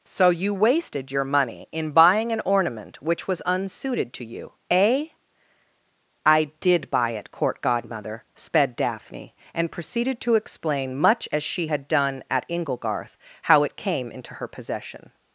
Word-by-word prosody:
"So 185 Hz, -2 st, +4 dB
you 180 Hz, +4 st, 0 dB
wasted 205 Hz, -, +1 dB
your 135 Hz, 0 st, 0 dB
money 135 Hz, -3 st, -1 dB
in 160 Hz, -1 st, -4 dB
buying 185 Hz, +9 st, +6 dB
an 225 Hz, -, -1 dB
ornament 175 Hz, -, -1 dB
which 165 Hz, +4 st, -2 dB
was 185 Hz, -3 st, 0 dB
unsuited 185 Hz, -, -1 dB
to 120 Hz, -, -7 dB
you, 115 Hz, -, -12 dB, 0.2 s
eh?" 225 Hz, -, +4 dB, 1.2 s
"I 155 Hz, -1 st, +5 dB
did 180 Hz, -2 st, +3 dB
buy 120 Hz, -1 st, +1 dB
it, 110 Hz, -3 st, -9 dB
Court -, -, -2 dB
Godmother," 115 Hz, -3 st, -3 dB
sped 140 Hz, -7 st, +2 dB
Daphne, -, -, -5 dB, 0.2 s
and 165 Hz, 0 st, -1 dB
proceeded 235 Hz, -, -1 dB
to 235 Hz, -1 st, +2 dB
explain 140 Hz, -11 st, -1 dB
much 220 Hz, -, +3 dB
as 150 Hz, 0 st, 0 dB
she 160 Hz, +1 st, 0 dB
had 145 Hz, -2 st, -3 dB
done 140 Hz, -4 st, +1 dB
at 130 Hz, -1 st, 0 dB
"Inglegarth" 130 Hz, -11 st, -4 dB, 0.3 s
how -, -, +6 dB
it -, -, -3 dB
came -, -, -3 dB
into -, -, -12 dB
her -, -, -7 dB
possession. -, -, -9 dB
160 Hz, 155 wpm, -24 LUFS, 135-190 Hz, 1.2 s, buying